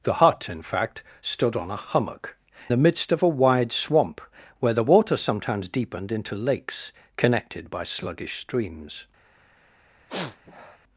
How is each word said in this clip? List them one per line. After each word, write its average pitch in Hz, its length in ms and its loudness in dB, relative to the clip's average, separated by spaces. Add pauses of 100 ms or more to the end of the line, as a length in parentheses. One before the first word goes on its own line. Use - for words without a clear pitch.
The 113 100 0
hut, - 360 4
in 82 140 -8
fact, - 400 -4 (180)
stood - 340 0
on 90 140 -4
a 104 60 -6
hummock - 600 -4 (340)
the 123 80 2
midst 165 340 4
of 160 100 2
a 170 140 4
wide 127 380 4
swamp 135 480 0 (400)
where 117 120 2
the 113 100 2
water 165 340 6
sometimes 104 500 -2
deepened 98 460 -6
into 107 240 -6
lakes - 560 -6 (240)
connected 98 520 0
by 87 140 -8
sluggish - 560 -8
streams. 82 680 -8 (1900)